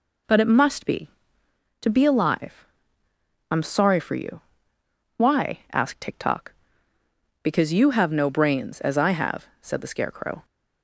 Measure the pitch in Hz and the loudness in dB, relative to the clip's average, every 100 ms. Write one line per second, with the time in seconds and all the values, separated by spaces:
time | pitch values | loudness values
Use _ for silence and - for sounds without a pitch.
0 | _ _ - 214 220 226 285 - - - | _ _ 2 2 6 4 4 0 -4 -6
1 | 160 _ _ _ _ _ _ _ 226 226 | -8 _ _ _ _ _ _ _ 0 2
2 | 294 262 165 - - - _ _ _ _ | 4 4 2 -2 -8 -18 _ _ _ _
3 | _ _ _ _ _ 160 156 - 202 180 | _ _ _ _ _ -4 -2 2 2 2
4 | - 131 - - _ _ _ _ _ _ | -2 -10 -10 -14 _ _ _ _ _ _
5 | _ - 233 285 160 - _ - 123 - | _ 0 2 2 -2 -8 _ -4 -4 -6
6 | - - - - - _ _ _ _ _ | -14 -6 -4 -4 -8 _ _ _ _ _
7 | _ _ _ _ 156 170 156 175 285 233 | _ _ _ _ -4 -2 0 2 2 2
8 | 175 156 143 135 151 135 - - 139 139 | 0 0 -2 0 0 0 -6 -6 -4 0
9 | 165 170 - - - _ - - - - | 0 0 -4 -6 -12 _ -8 -8 -8 -8
10 | - - - - _ _ _ _ | -8 -8 -10 -10 _ _ _ _